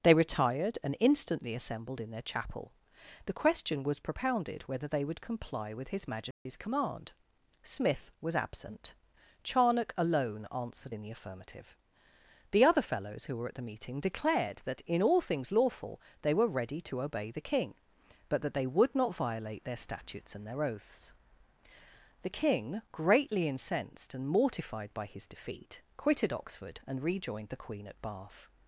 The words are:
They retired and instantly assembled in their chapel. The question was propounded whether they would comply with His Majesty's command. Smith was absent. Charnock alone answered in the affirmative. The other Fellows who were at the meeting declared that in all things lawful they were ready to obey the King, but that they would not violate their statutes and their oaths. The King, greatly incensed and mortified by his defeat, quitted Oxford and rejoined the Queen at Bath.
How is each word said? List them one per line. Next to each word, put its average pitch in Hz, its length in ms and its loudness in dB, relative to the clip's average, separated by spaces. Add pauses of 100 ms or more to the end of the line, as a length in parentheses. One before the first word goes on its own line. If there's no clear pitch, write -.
They 170 100 10
retired 147 680 4
and 143 160 -2
instantly 175 540 4
assembled 117 480 -2
in 110 100 -8
their 113 120 -8
chapel. - 480 -6 (540)
The 190 80 -4
question - 500 2
was 143 160 2
propounded 220 640 -2
whether 135 240 -4
they 143 160 0
would 151 180 -4
comply 110 520 -6
with 123 160 -8
His - 180 -4
Majesty's - 500 -6
command. 220 540 -4 (500)
Smith - 500 0 (100)
was 165 140 -2
absent. - 600 -6 (480)
Charnock 240 540 2
alone 131 580 0
answered 120 400 -4
in 107 80 -8
the 107 100 -10
affirmative. 95 640 -12 (760)
The 214 140 8
other 320 160 8
Fellows 104 440 -4
who 131 120 -4
were 117 100 -4
at - 80 -8
the 127 60 -6
meeting 123 380 -6
declared 185 680 0
that 131 220 -4
in 170 160 2
all 330 180 6
things 139 300 -2
lawful 208 500 2 (220)
they 151 100 4
were 214 140 4
ready 135 340 -2
to 127 200 -4
obey 113 300 -4
the 147 100 -6
King, 214 340 0 (540)
but 147 120 2
that 147 120 -2
they 135 140 0
would 175 280 4
not 254 200 2
violate 113 500 -4
their 123 120 -4
statutes - 580 -4
and 104 120 -10
their 131 160 -2
oaths. - 500 -4 (1080)
The - 100 -6
King, 185 500 0 (100)
greatly 190 560 4
incensed - 680 0
and 131 140 -4
mortified 151 640 0
by 107 120 -4
his - 220 -4
defeat, - 540 -10 (140)
quitted - 380 2
Oxford - 540 -8
and 135 160 -4
rejoined 135 460 -4
the - 140 -10
Queen 104 240 -8
at - 140 -14
Bath. 98 480 -10 (180)